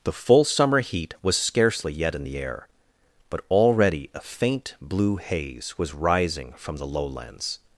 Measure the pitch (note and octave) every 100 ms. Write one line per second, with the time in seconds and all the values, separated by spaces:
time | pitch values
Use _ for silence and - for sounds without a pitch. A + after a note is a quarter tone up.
0 | - - - C3 D3 - C#3+ C#3 A#2+ F2+
1 | D#2+ - F#2+ - - A#2+ A2+ - D#2+ D2+
2 | D#2+ D2+ C2+ C#2 C2 A#1 - _ _ _
3 | _ _ _ E2 _ F#2+ A#2 A2+ G2+ D#2
4 | C#2 D2+ - - B2+ C3 - - D2+ F#2
5 | G2+ G2 - F2 C#2 B1 - - E2 D2
6 | E2 F2+ F2 D#2 B1+ - - D2+ C#2+ D2
7 | C#2+ B1+ A#1+ G1+ - - _